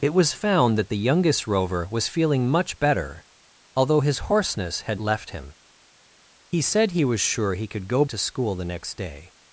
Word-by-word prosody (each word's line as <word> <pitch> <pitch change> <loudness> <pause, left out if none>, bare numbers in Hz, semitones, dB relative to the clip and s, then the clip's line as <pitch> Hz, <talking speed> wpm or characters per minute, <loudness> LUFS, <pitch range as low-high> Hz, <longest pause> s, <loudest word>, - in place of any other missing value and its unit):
It 145 +3 0
was 180 -5 +5
found 160 - +2
that 110 - -1
the 105 - -2
youngest 145 - +2
Rover 95 -4 -1
was 115 -1 0
feeling 145 -7 +1
much 170 +5 0
better, 135 - 0 0.5
although 130 +4 +4
his 145 -2 0
hoarseness 110 - 0
had 110 -3 -5
left 110 0 -3
him. 70 -1 -13 1.0
He 170 -2 0
said 215 +8 +3
he 175 -3 +1
was 120 -5 +1
sure 100 -1 +1
he 110 +4 -6
could 100 -2 -9
go 135 +4 +3
to 115 - -8
school 105 0 -2
the 90 - -7
next 85 0 -7
day. - - -11
120 Hz, 190 wpm, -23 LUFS, 100-150 Hz, 1.0 s, was